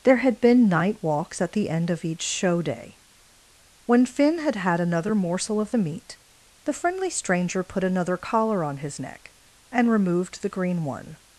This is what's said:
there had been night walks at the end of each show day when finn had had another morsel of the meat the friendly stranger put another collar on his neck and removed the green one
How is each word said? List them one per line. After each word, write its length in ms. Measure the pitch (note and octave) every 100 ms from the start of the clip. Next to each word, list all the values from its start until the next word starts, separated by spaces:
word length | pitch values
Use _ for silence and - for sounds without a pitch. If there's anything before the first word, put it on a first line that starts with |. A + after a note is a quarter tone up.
there 140 | B3 B3+
had 240 | B3+ G#3+
been 260 | A#3+ B3 A3
night 300 | E3 F3+ -
walks 380 | D#3+ D3 F3 -
at 100 | F3
the 180 | G#3+ G3+
end 220 | D#3+ E3+
of 120 | E3+
each 200 | E3 D#3+
show 400 | - - F#3 E3+
day 340 | D#3+ - - - _ _ _ _ _ _ _ _
when 220 | - A#3+ B3+
finn 320 | - D4 E4+
had 160 | D4+
had 240 | G#3+ F#3 E3+
another 340 | F3 E3+ D#3+
morsel 480 | G#3+ F3 F3+ - G#3+
of 80 | G#3
the 80 | A#3+
meat 400 | E3+ D3+ - - _ _ _ _
the 80 | -
friendly 380 | C#4+ F4 F#4 F#4+
stranger 520 | - - F3+ F3+ F#3+
put 200 | F3+ G3
another 340 | F#3 F#3 E3+ F3+
collar 460 | - A3+ A3 G3+
on 140 | D3+ C#3
his 220 | C#3+ -
neck 340 | C3 - - _ _ _ _
and 200 | B3 A#3
removed 520 | A3 F#3 F3 F#3 -
the 80 | G3
green 360 | G3 F3+ F3 D3+
one 320 | G#2 - D#3 _